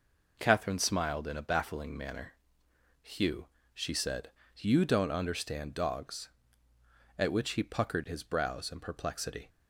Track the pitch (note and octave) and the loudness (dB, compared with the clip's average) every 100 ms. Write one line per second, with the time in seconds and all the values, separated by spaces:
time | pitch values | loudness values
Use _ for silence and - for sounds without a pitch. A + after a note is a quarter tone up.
0 | _ _ _ _ - G#2+ - F#2 - F#2+ | _ _ _ _ 6 6 6 0 2 2
1 | D#2+ D2+ D2+ D2 D2 E2 - D2+ D2 C#2+ | 2 0 -4 -6 2 0 0 -6 -6 -8
2 | C#2 C2+ - _ _ _ _ _ _ _ | -8 -8 -12 _ _ _ _ _ _ _
3 | - - F#2 C2 - _ _ - - D#2 | -18 0 2 2 -10 _ _ -8 -4 -2
4 | - B1+ - _ - - G2+ C#3 F3+ G#2+ | -2 -4 -8 _ -20 -4 4 4 6 4
5 | F#2 E2 F2+ E2+ - D2 D2 C#2 E2 C2 | 4 0 0 -2 -4 -6 -6 -2 -2 -2
6 | - - - _ _ _ _ _ _ _ | -8 -12 -14 _ _ _ _ _ _ _
7 | - - F#2 G2 - - - - - F2 | -16 -2 2 2 0 -2 -2 -2 0 0
8 | D2 E2+ - E2+ C2+ B1+ - - - - | -2 -8 -2 0 0 -4 -8 -8 -10 -4
9 | E2+ - - - - _ | -6 -4 -6 -8 -14 _